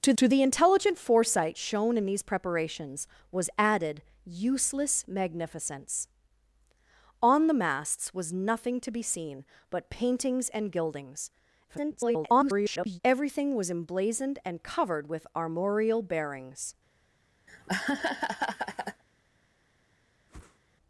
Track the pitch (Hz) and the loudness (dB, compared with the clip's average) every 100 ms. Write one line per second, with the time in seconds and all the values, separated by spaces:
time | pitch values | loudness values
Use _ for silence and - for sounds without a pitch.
0 | - 247 254 269 269 - 339 392 403 339 | 4 6 6 6 4 6 6 6 4 0
1 | - 226 226 190 160 - - 208 226 233 | 4 4 4 2 0 -4 -4 0 2 2
2 | 196 196 - 190 185 170 160 - 147 139 | 0 -4 -2 -4 -2 -2 -2 -6 -10 -10
3 | - - _ 185 170 - 214 214 156 147 | -12 -16 _ -4 -2 2 2 2 0 -6
4 | - _ 185 175 226 269 - 277 285 - | -16 _ -14 -4 0 0 0 -2 -2 -2
5 | - 190 185 165 165 160 - 139 151 - | -2 -2 -2 -2 -6 -6 -8 -10 -8 -8
6 | - _ _ _ _ _ _ _ _ _ | -8 _ _ _ _ _ _ _ _ _
7 | _ _ 233 285 320 285 170 139 151 - | _ _ 6 6 6 4 2 0 -2 -6
8 | - 185 165 180 196 226 247 247 247 226 | -6 -6 -6 -2 -2 -2 -2 -4 -4 -6
9 | 220 180 160 135 - - _ 180 - - | -6 -6 -6 -10 -16 -20 _ -6 -6 -2
10 | 240 247 269 254 233 214 208 170 160 147 | 0 2 0 -2 -2 -4 -2 -2 -2 -4
11 | 135 143 - _ _ _ _ - 294 302 | -12 -14 -14 _ _ _ _ -4 -4 0
12 | 240 226 156 247 277 202 208 - 208 175 | 0 0 4 6 6 2 0 -2 -6 0
13 | 247 254 285 294 285 247 180 175 165 180 | 2 2 0 0 0 0 -2 -4 -2 0
14 | 202 226 269 277 190 170 - - 262 156 | 0 0 -4 -4 -6 -8 -6 -2 0 -2
15 | 147 160 - 160 165 165 196 208 220 226 | -4 -8 -6 -4 -2 0 0 2 2 0
16 | 190 160 147 139 131 131 - - _ _ | 0 -4 -4 -8 -14 -12 -12 -14 _ _
17 | _ _ _ _ _ - - - - 285 | _ _ _ _ _ -20 -6 -4 -2 -2
18 | - 277 - - - - - - - - | -2 -2 -4 -2 -4 -4 -8 -6 -10 -12
19 | _ _ _ _ _ _ _ _ _ _ | _ _ _ _ _ _ _ _ _ _
20 | _ _ _ - - _ _ _ | _ _ _ -20 -20 _ _ _